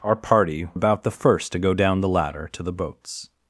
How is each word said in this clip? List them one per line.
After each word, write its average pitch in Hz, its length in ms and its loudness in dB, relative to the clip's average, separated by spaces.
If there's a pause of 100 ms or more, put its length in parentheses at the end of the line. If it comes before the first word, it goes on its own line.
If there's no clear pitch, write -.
Our 107 120 2
party 87 580 2
about 107 300 0
the 113 80 -2
first - 420 0
to 90 80 -4
go 95 140 2
down 95 260 2
the 95 80 0
ladder 80 460 -2
to - 80 -12
the 90 100 -6
boats. - 560 -10 (220)